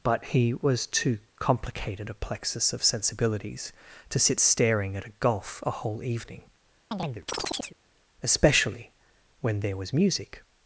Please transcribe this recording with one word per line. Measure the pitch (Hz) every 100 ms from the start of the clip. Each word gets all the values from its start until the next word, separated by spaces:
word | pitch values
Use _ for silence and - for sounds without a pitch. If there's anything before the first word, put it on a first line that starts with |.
But | - 117
he | - 131 120
was | 127 143 123 -
too | - 143 110 _ _
complicated | - 123 - - - 95 107
a |
plexus | 110 - 107 - 117 -
of | -
sensibilities | - 117 - 110 117 107 107 123 - - - - -
to | 131
sit | - 131
staring | - - 117 110 98
at | 98
a | 107 -
gulf | 123 104 - -
a | -
whole | - 113 110
evening, | 131 117 - - - _ _ _ _ 202 165 107 - - - - - - _ _ _ _
especially | - - 151 - 117 98 - _ _ _ _ _
when | 123 104
there | 101 95
was | 95
music. | 139 196 - - - _ _